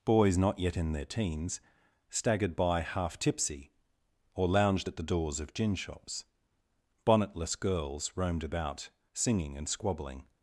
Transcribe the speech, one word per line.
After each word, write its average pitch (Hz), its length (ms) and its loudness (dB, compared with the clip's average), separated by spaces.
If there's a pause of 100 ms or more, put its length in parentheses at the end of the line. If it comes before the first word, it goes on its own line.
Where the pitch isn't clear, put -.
Boys 104 340 6
not 95 200 2
yet 90 180 -2
in 80 180 -2
their 71 120 -4
teens 87 560 -6 (480)
staggered 101 460 0
by 87 260 2
half 87 380 -4
tipsy, 76 520 -2 (640)
or 92 140 0
lounged 98 420 4
at 90 100 -6
the 85 60 -6
doors 80 380 0
of 73 120 -8
gin 107 220 0
shops. - 500 -10 (800)
Bonnetless 104 540 4
girls 76 560 -2
roamed 87 300 -2
about 76 460 -6 (220)
singing 78 440 -2
and 78 120 -8
squabbling. 76 600 -6 (140)